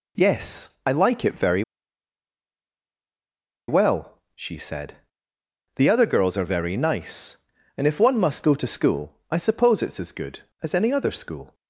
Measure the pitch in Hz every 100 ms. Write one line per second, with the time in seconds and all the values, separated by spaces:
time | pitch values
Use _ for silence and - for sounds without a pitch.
0 | _ - 196 113 - - - _ - 143
1 | 202 240 107 - 92 90 110 _ _ _
2 | _ _ _ _ _ _ _ _ _ _
3 | _ _ _ _ _ _ - 156 202 90
4 | - _ _ - - 78 - 73 71 -
5 | _ _ _ _ _ _ _ - 143 233
6 | 202 113 92 98 87 90 85 101 156 110
7 | - - - - _ _ _ - 143 151
8 | 233 247 170 - 151 139 123 - 131 76
9 | 73 _ _ 170 - - 240 208 - -
10 | 87 - 69 - _ _ 156 180 220 277
11 | - - - 151 139 _